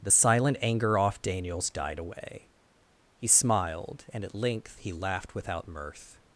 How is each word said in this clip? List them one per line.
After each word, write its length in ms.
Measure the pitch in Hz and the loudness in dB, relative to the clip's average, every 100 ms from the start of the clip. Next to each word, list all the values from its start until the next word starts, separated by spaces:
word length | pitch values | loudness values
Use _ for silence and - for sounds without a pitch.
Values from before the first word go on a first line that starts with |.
The 80 | 101 | 4
silent 480 | - 120 117 135 135 | 6 6 6 4 2
anger 360 | 117 117 110 107 | 0 2 4 4
off 240 | 101 - | 2 0
Daniels 480 | 101 92 87 87 - | -4 -4 -4 -4 -4
died 300 | - 73 80 | -4 -6 -6
away. 520 | 85 - - - _ _ _ _ _ _ _ _ | -10 -10 -14 -16 _ _ _ _ _ _ _ _
He 100 | 117 | 4
smiled, 800 | - 123 107 87 80 98 - - | 4 6 2 0 -6 -10 -14 -12
and 100 | 113 | -10
at 100 | 98 | -8
length 440 | 101 120 113 - - | -4 -2 -4 -10 -12
he 160 | 104 | -10
laughed 420 | 82 95 90 - | -6 -4 -4 -6
without 320 | 101 95 85 - | -10 -6 -8 -8
mirth. 520 | 78 73 - - - _ | -12 -12 -14 -20 -20 _